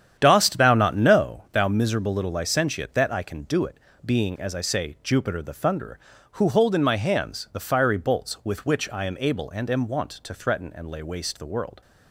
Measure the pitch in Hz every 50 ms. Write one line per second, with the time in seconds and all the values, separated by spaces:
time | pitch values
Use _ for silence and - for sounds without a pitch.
0 | _ _ _ _ 139 139 180 208 - - - 131 131 127 120 113 104 90 - 101
1 | 110 156 208 160 80 62 57 - - _ - 104 101 98 101 107 120 113 110 110
2 | 95 104 98 98 95 92 85 85 85 - - 151 165 147 - - 69 - _ 127
3 | 131 - - 95 90 - 82 78 73 - 151 180 151 71 - _ _ _ _ _
4 | - 113 123 120 107 95 90 - 87 98 87 87 90 - - 98 85 73 73 _
5 | - - 135 135 127 104 87 85 76 73 85 - - 160 196 160 58 55 58 _
6 | _ - - - _ _ _ - 208 165 120 202 226 226 190 170 147 131 113 104
7 | 104 175 202 120 71 55 - - - _ - 95 - - 139 127 131 123 107 92
8 | - 131 127 - - - - - _ 107 98 - - 143 156 - - - - 98
9 | 98 95 92 - 131 147 143 92 76 - 87 104 120 117 123 131 123 110 127 147
10 | 98 - - - - - 104 - - 123 110 - 90 78 - 85 85 80 80 78
11 | 78 80 90 90 85 - - - 90 76 98 117 98 - - - _ _ _ _
12 | _ _